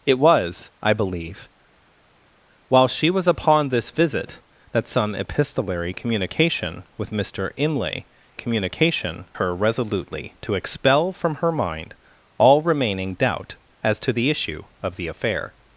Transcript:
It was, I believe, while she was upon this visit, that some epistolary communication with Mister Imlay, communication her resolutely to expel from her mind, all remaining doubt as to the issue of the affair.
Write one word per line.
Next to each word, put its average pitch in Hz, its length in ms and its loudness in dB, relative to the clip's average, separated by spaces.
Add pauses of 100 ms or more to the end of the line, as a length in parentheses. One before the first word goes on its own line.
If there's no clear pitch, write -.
It 135 120 4
was, 127 540 4 (100)
I 110 120 4
believe, 90 560 -4 (1200)
while 127 200 6
she - 220 0
was 180 180 2
upon 151 400 2
this 123 220 0
visit, 127 500 -2 (320)
that 120 160 0
some 107 260 0
epistolary 92 760 -2
communication 107 920 -2 (120)
with 107 160 -6
Mister 101 460 -4
Imlay, 139 480 -2 (280)
communication 113 1000 -2
her 90 240 -2
resolutely 104 880 -2
to 104 120 -2
expel 143 580 2
from 160 240 -2
her 165 140 0
mind, 87 460 -4 (420)
all 143 240 6
remaining 104 540 0
doubt - 400 -2 (260)
as 110 160 2
to - 140 -2
the 120 180 0
issue 82 320 -4 (180)
of 90 140 -4
the 87 140 -6
affair. 92 460 -4 (220)